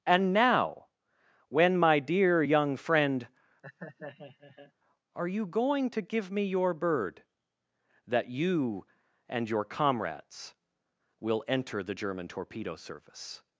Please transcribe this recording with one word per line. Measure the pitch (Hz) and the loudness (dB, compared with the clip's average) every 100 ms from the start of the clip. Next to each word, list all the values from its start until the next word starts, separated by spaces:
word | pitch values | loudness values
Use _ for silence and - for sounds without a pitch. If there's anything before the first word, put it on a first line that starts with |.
"And | - 180 190 | 4 4 4
now, | 196 247 185 85 - - _ _ _ _ _ _ | 4 4 4 2 -4 -20 _ _ _ _ _ _
when, | 131 180 185 | 4 4 6
my | 165 151 | 4 4
dear | 135 180 185 170 | 2 2 4 4
young | 143 151 147 131 | 4 4 2 -2
friend, | - 160 143 131 117 _ _ _ 143 _ 160 _ 147 135 139 135 143 131 143 _ _ _ _ | 0 2 2 0 -6 _ _ _ -20 _ -18 _ -16 -14 -20 _ -20 -20 -20 _ _ _ _
are | - 175 | -8 -6
you | 202 196 | -4 -4
going | 208 254 285 254 | -2 0 0 -2
to | 226 | -4
give | 180 226 185 | -4 -6 -4
me | 202 | -4
your | 202 185 185 | -2 0 0
bird | 165 170 147 92 - _ _ _ _ _ _ _ _ - | 0 0 0 -2 -8 _ _ _ _ _ _ _ _ -2
that | 117 107 | -2 -2
you | 123 180 175 127 98 - _ _ _ - | -2 0 0 -2 -4 -12 _ _ _ -8
and | 123 113 | -4 0
your | 110 | -2
comrades | 104 - 143 123 90 73 _ - - _ _ _ _ _ _ _ | -2 0 0 0 -4 -8 _ -20 -20 _ _ _ _ _ _ _
will | 110 110 - | -2 -2 0
enter | 131 127 107 | -4 -2 -6
the | 95 | -6
German | 98 104 92 87 | -6 -4 -6 -8
torpedo | - 90 113 92 80 | -10 -10 -10 -10 -10
service? | - 76 _ - - - _ | -14 -16 _ -18 -16 -18 _